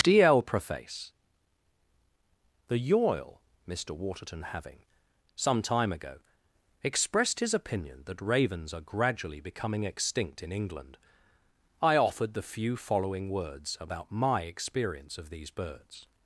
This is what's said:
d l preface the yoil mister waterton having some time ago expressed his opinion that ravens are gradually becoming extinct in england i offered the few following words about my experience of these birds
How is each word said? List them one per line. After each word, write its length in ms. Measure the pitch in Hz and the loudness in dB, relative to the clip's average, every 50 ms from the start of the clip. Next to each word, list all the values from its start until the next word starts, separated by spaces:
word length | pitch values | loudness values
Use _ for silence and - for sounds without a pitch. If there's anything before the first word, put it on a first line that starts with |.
| - | 8
d 160 | 175 196 214 | 8 10 10
l 220 | 185 165 147 123 | 10 10 8 8
preface 720 | 113 - - 101 - - 82 64 58 - - - - - _ _ _ _ _ _ _ _ _ _ _ _ _ _ _ _ _ _ _ _ _ _ _ _ _ _ _ _ _ _ _ - | 6 4 -2 -2 0 -2 -8 -8 -8 -12 -12 -12 -12 -14 _ _ _ _ _ _ _ _ _ _ _ _ _ _ _ _ _ _ _ _ _ _ _ _ _ _ _ _ _ _ _ -2
the 100 | 120 120 | -2 -2
yoil 600 | 123 135 196 226 240 190 107 71 64 64 - - _ _ _ _ _ | 2 4 4 4 4 2 2 0 -4 -10 -16 -20 _ _ _ _ _
mister 260 | - 87 - - - 78 | -8 -6 -6 -6 -8 -6
waterton 480 | 78 95 98 90 - - - 87 80 | -4 -4 -6 -6 -6 -10 -12 -10 -10
having 380 | 76 - - 85 - 65 67 - _ _ _ _ _ _ _ _ _ _ _ | -8 -6 -8 -8 -8 -10 -18 -18 _ _ _ _ _ _ _ _ _ _ _
some 260 | - - 139 127 113 | -2 2 2 2 2
time 320 | 104 - 120 120 117 104 87 | 2 2 2 2 2 2 -2
ago 220 | 78 - 67 65 - _ _ _ _ _ _ _ _ _ _ _ _ | -4 -8 -12 -14 -14 _ _ _ _ _ _ _ _ _ _ _ _
expressed 580 | - 139 - - - - - 208 240 - - - | -6 -2 0 0 0 2 2 2 2 2 0 -2
his 140 | 233 226 226 | 0 0 0
opinion 520 | 214 _ - 123 98 80 67 65 65 69 | 0 _ -2 -4 -4 -4 -6 -12 -14 -12
that 140 | 80 92 - | -12 -10 -6
ravens 540 | 98 104 117 135 135 98 95 85 80 78 - | 0 2 4 4 4 2 0 -4 -6 -8 -10
are 80 | 82 | -10
gradually 600 | 78 - - 101 117 127 120 - - 82 73 73 | -10 -6 0 2 2 2 0 -2 -8 -8 -10 -8
becoming 420 | 80 92 - - - 113 107 107 104 | -10 -12 -8 -6 -4 -2 -2 -2 -2
extinct 580 | 95 - - - - - 123 107 76 - - | -4 -4 -4 -4 -2 0 -2 -4 -4 -6 -12
in 100 | 85 82 | -8 -6
england 460 | 92 101 104 92 85 71 65 65 - _ _ _ _ _ _ _ _ _ _ _ _ _ _ _ _ _ - | -4 -4 -4 -4 -6 -10 -12 -14 -20 _ _ _ _ _ _ _ _ _ _ _ _ _ _ _ _ _ 4
i 140 | 160 156 | 4 6
offered 360 | 147 123 104 - - 113 107 110 | 6 4 4 2 0 -4 -2 -2
the 80 | 110 | -6
few 360 | - - - 113 110 117 123 | -8 -6 -6 -2 -2 -2 -2
following 520 | 117 - - 107 98 95 95 95 95 98 98 | -4 -2 0 0 0 2 0 -2 -4 -4 -2
words 480 | 98 98 87 76 69 71 76 - - - | -2 -2 -4 -4 -8 -10 -8 -10 -8 -8
about 320 | 82 80 87 82 85 _ | -8 -8 -8 -8 -6 _
my 300 | 101 110 127 135 127 98 | -2 0 2 2 2 0
experience 760 | 82 85 87 - - - - 131 120 98 80 69 73 73 - - | -2 -4 -8 -10 -10 -4 -2 -2 -2 -2 -4 -6 -12 -14 -14 -14
of 100 | 80 76 | -12 -12
these 220 | 85 80 78 - | -12 -12 -12 -10
birds 560 | _ - 92 80 69 64 - _ - - - _ _ _ _ | _ -6 -6 -6 -8 -12 -16 _ -20 -20 -20 _ _ _ _